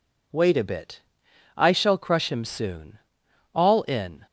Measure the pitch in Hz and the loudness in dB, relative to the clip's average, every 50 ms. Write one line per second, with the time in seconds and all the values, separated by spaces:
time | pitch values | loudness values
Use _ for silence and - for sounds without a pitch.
0 | _ _ _ _ _ _ - 151 170 180 170 135 107 92 98 82 82 - - - | _ _ _ _ _ _ 0 2 2 4 4 2 0 -2 -6 -8 -8 -16 -20 -20
1 | _ _ _ _ _ _ _ _ _ _ _ - 151 170 185 - - 214 196 185 | _ _ _ _ _ _ _ _ _ _ _ 2 4 4 4 4 2 0 0 0
2 | - - 170 165 - - 143 120 113 - - - 113 98 87 80 78 73 104 - | 0 0 0 0 0 -4 -6 -6 -6 -8 -8 -6 -6 -6 -6 -10 -14 -18 -20 -20
3 | _ _ _ _ _ _ _ _ _ _ _ 170 175 196 220 220 - - 139 113 | _ _ _ _ _ _ _ _ _ _ _ 0 2 2 2 2 0 -2 -4 -4
4 | 98 90 78 - - _ | -4 -6 -10 -16 -20 _